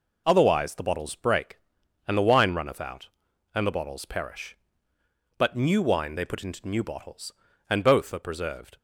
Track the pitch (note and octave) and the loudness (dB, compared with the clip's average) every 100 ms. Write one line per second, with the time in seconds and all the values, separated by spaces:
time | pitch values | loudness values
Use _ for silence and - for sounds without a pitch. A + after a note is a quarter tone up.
0 | _ _ D#3+ F3+ B2 D#2 D2 - F#2 D#2+ | _ _ 2 6 6 4 -2 -6 -4 -4
1 | D2+ - A#2+ F#2+ - - _ _ _ _ | -6 -4 0 0 -2 -20 _ _ _ _
2 | - G2+ G2+ B2+ G2+ F2 D2 - C2+ B1+ | -4 0 4 6 4 0 -6 -10 -12 -12
3 | - _ _ _ _ G#2+ G2+ F2 D2 C#2 | -20 _ _ _ _ -2 -2 -2 -8 -12
4 | - - C#2 - - _ _ _ _ _ | -10 -8 -8 -12 -18 _ _ _ _ _
5 | _ _ _ _ A#2+ A#2+ C3+ G#3 D3+ F2 | _ _ _ _ -2 0 0 2 2 0
6 | D2+ D#2 F2 - F#2+ - F#2+ G#2+ G#2 C#2 | 0 -6 -6 -6 -8 -10 -4 -4 -4 -8
7 | - - - _ _ _ _ G#2 G2+ C3+ | -12 -16 -18 _ _ _ _ 2 4 4
8 | - F2 - E2 E2+ B1+ - - | 2 -10 -8 -6 -6 -8 -16 -20